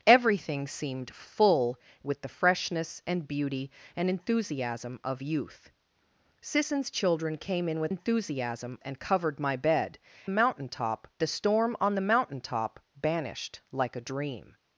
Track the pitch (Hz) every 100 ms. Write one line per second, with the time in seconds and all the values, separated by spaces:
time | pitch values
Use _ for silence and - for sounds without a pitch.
0 | - 247 240 202 - 143 139 - 143 131
1 | 127 - - - 214 156 120 127 - -
2 | 139 139 127 - 180 185 - 170 160 -
3 | - 180 143 143 139 135 135 - - -
4 | 180 185 - 233 214 139 120 117 123 123
5 | 131 127 139 156 92 - - _ _ _
6 | _ _ _ _ - 294 294 277 269 -
7 | 185 165 160 156 - 180 170 160 160 190
8 | - 226 202 135 120 117 123 127 - 135
9 | - 190 170 143 143 127 151 156 95 -
10 | _ - - 196 247 - 131 - 113 110
11 | - _ 156 - 208 214 233 240 202 196
12 | 190 233 - 135 - 117 110 - _ -
13 | 156 165 127 - - - _ 135 123 123
14 | 120 135 147 117 58 - _